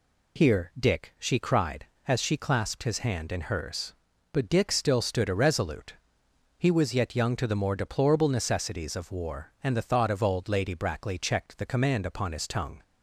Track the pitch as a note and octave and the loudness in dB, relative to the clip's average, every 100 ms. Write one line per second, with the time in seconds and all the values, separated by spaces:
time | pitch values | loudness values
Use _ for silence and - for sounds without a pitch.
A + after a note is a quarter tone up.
0 | _ _ _ - D3+ G2 E2+ - A#2 E2 | _ _ _ 4 6 6 0 0 2 0
1 | - _ - B2 - A#2+ E2 B1+ - _ | -6 _ -2 -2 2 2 2 -6 -14 _
2 | - B2 - D#3 - B2+ G#2+ - - - | -2 0 0 -4 0 0 0 -4 -4 -2
3 | B2 F2 D#2+ F2+ - F#2 - - - _ | -4 -4 -4 -6 -4 -4 -4 -10 -10 _
4 | _ _ _ D#3 G#2+ E3+ G3+ - - B2 | _ _ _ -4 2 2 2 0 2 0
5 | - - G2 F#2 D3 D3+ F2 C#2+ - - | 0 0 0 2 2 2 -4 -6 -12 -20
6 | _ _ _ _ _ _ F3 E3 C3+ B2+ | _ _ _ _ _ _ 2 4 2 2
7 | A2+ A#2+ A#2 B2 A#2 G#2 G2 G2 G2 - | 0 0 0 0 0 0 0 0 -2 2
8 | C#3 D3+ D3+ B2 - G2 - E2+ D2+ F#2+ | 4 4 4 2 0 -2 -2 -6 -6 -6
9 | E2+ F#2+ E2 C#2 - _ C#3 A#2 - B2 | -6 -4 -4 -6 -12 _ -2 -2 2 2
10 | A2 G2 G#2 F#2 G2 G2+ G2 F2 F#2+ D#2+ | 2 2 2 0 0 0 0 -2 -4 -4
11 | G#2+ F2+ - G2+ - - G2+ B2 C#3 B2 | -6 -4 -2 -2 -4 -10 -4 0 0 0
12 | F2+ - F#2+ D#2 - - C#2+ - _ _ | -4 -6 -6 -6 -6 -6 -6 -10 _ _